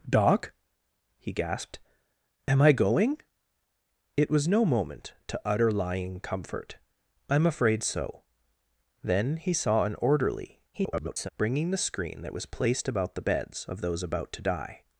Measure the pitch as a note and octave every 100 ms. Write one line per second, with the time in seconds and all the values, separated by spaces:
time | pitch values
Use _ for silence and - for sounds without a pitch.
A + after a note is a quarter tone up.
0 | - A2+ C3+ G3+ - _ _ _ _ _
1 | _ _ - G2 E2 F#2+ - - _ _
2 | _ _ _ _ - C3+ D3+ C3 G2 B2+
3 | A#3+ D4+ _ _ _ _ _ _ _ _
4 | _ - D3+ D3+ D3 G#3 G3+ A#2+ D2+ D2
5 | - _ - - G#2 G#2+ A#2 G#2 F2+ F#2
6 | F#2 F#2 - F#2+ D#2+ - - - _ _
7 | _ _ - D3 E3 - A#2 A2 - -
8 | C2 - _ _ _ _ _ _ _ _
9 | A#2 F#2 A#2+ D#3+ - E3+ A#2 G#2+ G2 -
10 | B2 D3 G#2 G#1+ G1+ _ _ - G3 -
11 | D#2 - - - G#2+ C3+ E3+ F#3 - -
12 | E2+ E2 D#2+ - - - A#2+ B2 - A2
13 | F2+ - G#2 D#2+ G#1+ - - F#2 F2 E2+
14 | F2 E2+ - - G2 F2 A#1 - _